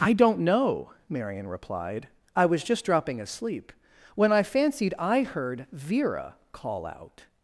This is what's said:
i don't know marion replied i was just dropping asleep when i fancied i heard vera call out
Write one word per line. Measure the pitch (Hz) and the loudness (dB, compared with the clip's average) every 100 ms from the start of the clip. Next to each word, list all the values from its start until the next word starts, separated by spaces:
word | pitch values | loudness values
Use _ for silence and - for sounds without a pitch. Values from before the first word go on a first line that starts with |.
i | 180 | 4
don't | 220 233 190 | 6 6 6
know | 170 220 262 80 64 - _ | 2 2 2 -2 -8 -20 _
marion | 139 104 98 98 | -6 -4 -6 -8
replied | 90 - 92 85 107 131 _ _ | -10 -8 -6 -6 -8 -10 _ _
i | - 180 | 0 2
was | 165 | 2
just | - 233 - | 0 -2 2
dropping | 165 151 123 | 0 0 -8
asleep | 101 - 226 135 - _ _ _ - - | -8 -8 -6 -6 -10 _ _ _ -12 2
when | 214 | 4
i | 208 | 4
fancied | 196 262 294 277 190 - | 2 2 2 2 -2 0
i | 170 254 | 0 2
heard | 233 - 127 127 127 | 0 -4 -4 -6 -10
vera | 143 143 233 254 80 67 - _ | -12 -2 0 0 -2 -8 -16 _
call | - 127 98 82 | -12 -8 -6 -8
out | 76 82 - - _ | -12 -18 -20 -20 _